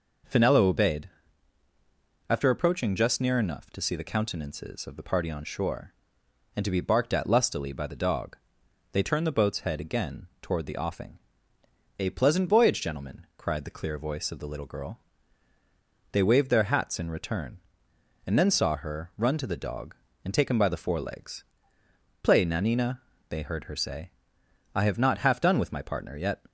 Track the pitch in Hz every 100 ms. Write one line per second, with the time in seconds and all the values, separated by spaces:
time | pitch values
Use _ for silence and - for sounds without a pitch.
0 | _ _ - 120 120 139 95 90 101 76
1 | - _ _ _ _ _ _ _ _ _
2 | _ _ - 117 135 120 170 180 110 92
3 | 117 - 127 127 98 73 - - - 80
4 | 80 110 110 82 73 - - - - 71
5 | - 90 82 76 73 - 92 65 - _
6 | _ _ _ _ _ - 101 90 - 113
7 | 117 80 - 117 - 76 69 67 73 62
8 | 90 71 50 - _ _ _ _ _ 98
9 | 95 156 165 131 104 - 92 73 73 120
10 | 82 67 - _ - 87 76 - 82 -
11 | - - _ _ _ _ _ _ _ -
12 | 95 - 135 170 180 214 226 - - 73
13 | 69 67 - _ - 78 71 - 80 76
14 | 78 76 - 76 73 73 69 71 71 113
15 | _ _ _ _ _ _ _ _ _ _
16 | _ 104 95 127 131 117 98 139 - -
17 | 82 80 - 104 71 - _ _ _ _
18 | _ _ - 110 196 - 87 73 78 76
19 | 82 - 117 151 113 78 64 58 - -
20 | _ _ 98 98 139 120 98 82 - 82
21 | 69 - - - _ _ _ _ _ _
22 | _ _ - 147 87 82 107 120 123 127
23 | _ _ _ 80 73 80 - 71 - 71
24 | 90 _ _ _ _ _ _ 101 104 107
25 | 131 - 135 127 175 175 87 73 - 67
26 | 50 71 92 - _